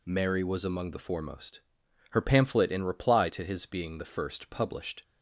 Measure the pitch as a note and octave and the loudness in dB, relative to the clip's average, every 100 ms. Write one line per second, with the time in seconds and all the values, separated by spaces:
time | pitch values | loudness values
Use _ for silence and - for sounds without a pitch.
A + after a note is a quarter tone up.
0 | - F#2 F#2+ F#2 F#2 F#2 F#2+ F2+ F2+ D#2+ | -2 0 2 2 0 -2 -2 -2 -4 -8
1 | - F2 D2+ C2+ - - _ _ _ _ | -6 -6 -6 -10 -12 -14 _ _ _ _
2 | _ A2+ - C3+ C3+ A2+ F#2 F#2 F#2 - | _ 0 4 4 6 4 4 2 -2 -2
3 | - A#2 F2 - F2+ F#2 - F#2 E2 D#2+ | 4 4 4 -2 -6 -6 -4 -6 -6 -8
4 | - - C#2+ - - - A2 - - - | -8 -6 -6 -6 -12 -4 -4 -4 -10 -14
5 | _ _ | _ _